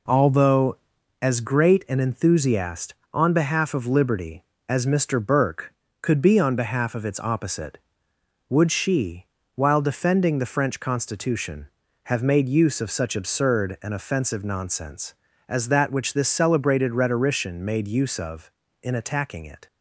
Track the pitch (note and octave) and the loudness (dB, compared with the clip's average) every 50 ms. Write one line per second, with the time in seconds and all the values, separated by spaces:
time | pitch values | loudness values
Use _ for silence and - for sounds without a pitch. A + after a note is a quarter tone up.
0 | _ - B2+ C3+ C#3 C#3+ C3 C#3+ C#3 C#3 C3+ C3+ C3 C3 - _ _ _ _ _ | _ 2 4 4 4 6 6 6 4 6 4 4 2 0 -2 _ _ _ _ _
1 | _ _ _ _ B2+ C3+ B2+ A#2 A2+ - C3+ C#3+ D#3 F3 F#3+ F#3+ - - C3+ C3+ | _ _ _ _ -2 0 0 -2 -2 0 2 4 6 6 4 4 2 -2 -2 0
2 | C3 C3 A#2+ _ - E3 E3+ E3 C3+ C3+ A2+ G2 F2+ F2 E2+ - - - - _ | 0 -2 -2 _ 2 4 4 4 4 2 0 0 -2 -6 -8 -12 -14 -16 -16 _
3 | _ _ - C#3 D#3+ E3+ E3+ E3+ D3 C#3 D#3+ D#3+ D#3+ D3 - C#3 A#2 B2 B2+ C#3+ | _ _ 0 0 2 2 2 2 0 0 0 -2 -2 -2 -4 -4 -2 2 2 2
4 | C#3+ B2+ A2+ F#2 F2 D#2+ D#2+ E2 _ _ _ _ _ - B2 C3 A#2+ C3+ D3 D3 | 2 2 0 -4 -4 -10 -12 -16 _ _ _ _ _ -2 -2 0 0 0 0 0
5 | - - C#3 B2 G#2 G#2 C#3 D3 B2 E2+ D#2+ - - - _ _ _ _ _ _ | 0 0 -2 -2 0 2 2 2 2 2 -2 -10 -14 -16 _ _ _ _ _ _
6 | - - D#3 C#3 C3 F#3+ A3 G#3+ D#3 C3+ B2+ A#2 A#2+ G2+ B2 B2 A#2+ A#2 - A#2 | 0 0 0 4 6 6 6 6 4 2 2 0 -2 -2 -2 -4 -4 -4 -4 -6
7 | G#2 G#2+ G2 - - A2+ A2+ G#2+ - G2 - - D#2 D2 - - _ _ _ _ | -6 -6 -6 -6 -4 -4 -4 -4 -4 -8 -8 -8 -10 -10 -12 -18 _ _ _ _
8 | _ _ _ _ _ _ _ _ _ _ B2 D3 E3+ E3 - - - G3 F#3+ D3 | _ _ _ _ _ _ _ _ _ _ 4 4 4 4 2 -2 0 0 0 0
9 | G#2+ F2 F2 F2+ - _ _ _ _ _ _ - C3+ C#3+ D3 D3+ D3 C#3+ C3 - | 0 -2 -8 -12 -18 _ _ _ _ _ _ 0 2 4 4 2 2 -2 -4 -2
10 | - F3 F#3 G3 F3+ E3+ D3+ C3+ B2 - - C#3+ C3+ C3 - - - C3 B2+ A2+ | 0 2 2 2 2 2 0 0 -2 -2 -2 -2 -2 -2 -2 -6 -6 -4 -4 -4
11 | - - A2 F#2+ - C3 A#2+ G#2+ - - D#2 D2 D2 - _ _ _ _ _ _ | -4 -8 -10 -6 -4 -4 -4 -4 -4 -8 -10 -12 -14 -18 _ _ _ _ _ _
12 | _ - B2 A2+ A#2+ C3+ C#3+ D3 C3+ B2+ C3+ D#3+ E3+ D3+ - - A#2 G2+ - - | _ -4 -2 0 0 2 2 2 2 2 4 4 4 4 2 -2 -6 -6 -2 -4
13 | C3 A#2+ - G#2 F#2+ - - - C#3 C3 A#2+ A2 G2+ F#2 F#2+ _ - G#2+ G#2 G2 | -4 -2 -2 -6 -6 -6 -4 0 0 2 2 2 0 -4 -6 _ -8 -6 -6 -6
14 | - - C#3 C3+ B2+ - A#2 G2+ G2 G#2 G2+ F#2 F#2+ F2+ - - E2 D2+ C#2+ - | -4 -4 -4 -2 -2 -4 -4 -4 -4 -4 -4 -4 -4 -6 -6 -8 -8 -12 -12 -14
15 | - - _ _ _ _ _ _ _ - - B2+ A2+ A#2+ C#3+ C#3+ C#3+ - C3+ C3+ | -14 -16 _ _ _ _ _ _ _ -6 -4 -4 -2 2 2 2 2 2 -2 -4
16 | A#2 - - C#3+ C3+ - - - E3+ E3 E3+ D3+ C3 C#3+ C3+ C3+ C3 B2 A#2 B2 | -4 -2 -2 -2 -2 -2 0 0 2 2 2 2 2 2 2 2 0 0 0 0
17 | B2+ A#2+ A#2+ A#2 B2+ C#3+ C3+ - - F#2 F2 F2 F2+ G#2 A2 A2 G#2+ G2+ G#2+ B2+ | 0 0 2 0 0 0 -2 -2 -6 -6 -6 -6 -4 -4 -2 -2 -4 -2 -2 -2
18 | C3+ B2+ - - E2+ D#2+ D#2+ E2 - - _ _ _ _ _ _ - B2 B2 A#2+ | -2 -2 -4 -6 -6 -8 -8 -12 -14 -20 _ _ _ _ _ _ -6 -4 -4 -4
19 | - - D3 C#3+ C#3+ - - E2+ D#2 D2+ C#2+ _ - _ _ _ | -4 -4 -4 -4 -4 -6 -8 -14 -12 -14 -16 _ -20 _ _ _